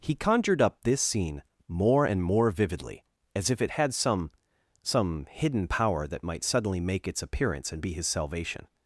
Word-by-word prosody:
He 155 - -2
conjured 205 - +3
up - - +2
this 130 +3 +2
scene 80 -10 0 0.2
more 115 +12 +4
and 100 -9 +1
more 110 +6 +4
vividly, 90 -2 -3 0.3
as 100 +6 +1
if 130 - 0
it - - +1
had 150 -4 +1
some 90 -10 +1 0.5
some 80 -6 0
hidden 120 - -1
power 95 -7 0
that - - -9
might 85 -1 -5
suddenly 105 -7 +1
make 95 +1 -3
its - - -3
appearance - - -3
and 80 - -9
be 95 0 -5
his 85 -3 -3
salvation. 80 +4 -3
95 Hz, 185 wpm, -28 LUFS, 85-125 Hz, 0.5 s, more